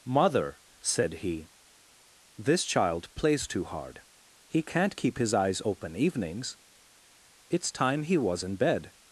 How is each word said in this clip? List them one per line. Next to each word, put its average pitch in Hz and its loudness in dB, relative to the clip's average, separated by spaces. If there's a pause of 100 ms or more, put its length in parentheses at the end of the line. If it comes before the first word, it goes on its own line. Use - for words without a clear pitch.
"Mother," 127 2 (200)
said - -2
he, 82 -4 (880)
"this 143 2
child 85 2
plays 151 0
too 92 -2
hard. 73 -10 (440)
He 160 0
can't 180 -2
keep - -2
his 113 2
eyes 95 2
open 90 -4
evenings. 113 -2 (920)
It's - -2
time 143 0
he 170 0
was 90 0
in 95 -6
bed." 123 0 (200)